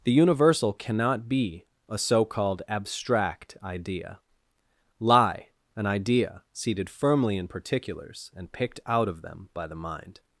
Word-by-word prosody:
The 120 - +2
universal 155 - +6
cannot 115 +2 -1
be 110 -11 -2 0.2
a - - -6
so 110 -2 +4
called' 100 -4 -3
abstract 105 -1 -2
idea; 90 -1 -8 0.8
lie 115 -3 +5 0.3
an 110 - -4
idea 100 +5 0
seated 100 -5 -3
firmly 140 -8 +2
in 90 -1 -6
particulars 90 - -7
and 90 -1 -15
picked 125 -1 -5
out 115 -1 +2
of 85 -4 -7
them 95 +2 -16
by 85 -1 -7
the 80 - -14
mind. 80 +1 -11
110 Hz, 140 wpm, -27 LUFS, 95-120 Hz, 0.8 s, universal